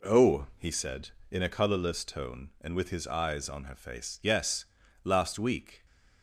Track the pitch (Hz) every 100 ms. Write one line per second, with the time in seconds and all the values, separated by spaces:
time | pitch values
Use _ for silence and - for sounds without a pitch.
0 | 98 117 120 71 69 - 85 - 71 65
1 | - - - 95 90 - 104 98 87 82
2 | - 80 64 62 71 - 80 87 90 87
3 | 76 80 80 73 69 71 67 67 - 60
4 | - - 104 107 - - - _ _ _
5 | 90 92 87 - 117 90 - - _ _
6 | _ _